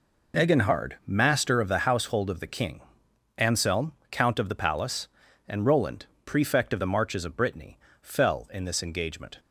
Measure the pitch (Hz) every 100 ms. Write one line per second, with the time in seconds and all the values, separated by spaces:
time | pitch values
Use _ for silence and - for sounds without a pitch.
0 | _ _ _ - 170 156 104 73 60 -
1 | - 98 131 147 - 123 98 90 - 120
2 | - 110 98 82 - - 92 - - _
3 | _ _ _ - 113 113 107 95 156 -
4 | _ - 123 117 98 101 78 76 123 -
5 | - _ _ _ - 104 107 147 82 -
6 | - _ - 147 143 135 - 98 95 101
7 | 110 101 85 82 120 80 - - _ _
8 | - - 120 65 - 98 90 85 85 85
9 | 82 - - - _